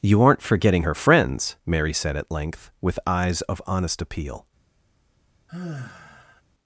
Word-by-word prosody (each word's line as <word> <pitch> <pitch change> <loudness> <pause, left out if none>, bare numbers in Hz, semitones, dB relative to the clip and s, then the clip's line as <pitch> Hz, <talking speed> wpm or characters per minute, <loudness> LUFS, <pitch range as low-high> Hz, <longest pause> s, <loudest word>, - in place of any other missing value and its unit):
'You 105 +3 +5
aren't 140 +2 +7
forgetting 90 -6 +2
her 80 -3 -1
friends,' 65 -2 +3
Mary 80 -2 -1
said 75 0 -2
at 75 - -7
length, 80 0 -8
with - - -3
eyes 90 -2 0
of - - -6
honest 90 -3 -3
appeal. 75 -5 -10
80 Hz, 125 wpm, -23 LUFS, 75-95 Hz, -, aren't